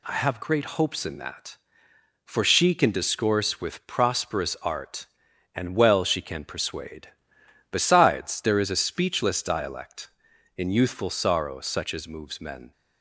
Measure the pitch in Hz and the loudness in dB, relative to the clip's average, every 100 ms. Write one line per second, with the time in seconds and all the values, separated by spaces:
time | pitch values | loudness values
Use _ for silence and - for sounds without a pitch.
0 | - 98 135 120 - 156 139 - 156 - | -6 0 0 -2 -2 -2 -2 0 0 0
1 | 80 71 65 - - - _ _ _ _ | -8 -6 -10 -12 -18 -20 _ _ _ _
2 | _ _ - - 101 - 180 170 123 95 | _ _ -4 0 4 6 4 4 2 2
3 | - - 107 107 104 - 85 - - - | -4 -2 0 2 0 -4 -8 -8 -8 0
4 | 123 123 - 104 85 - - 76 67 - | 2 2 -4 -2 -2 -4 -4 -4 -8 -14
5 | - _ _ _ _ - 90 92 117 98 | -16 _ _ _ _ -8 -4 4 6 6
6 | 90 92 - 80 76 - - 76 67 69 | 2 -4 -4 -10 -8 -8 -6 -6 -10 -14
7 | - _ _ _ _ _ _ 95 - 180 | -20 _ _ _ _ _ _ -4 6 8
8 | 135 69 - - 113 104 98 92 - - | 8 4 -8 -2 2 2 2 0 -2 -2
9 | 180 - 107 - - 80 69 65 65 - | -2 0 0 -2 -2 -2 -2 -10 -14 -18
10 | - _ _ _ _ - 90 107 127 - | -20 _ _ _ _ -6 0 2 2 0
11 | 92 - 101 85 73 67 - - 80 80 | -6 -2 2 2 0 -8 -6 -4 -4 -8
12 | 76 80 73 - 76 65 62 _ _ _ | -8 -12 -12 -12 -10 -12 -16 _ _ _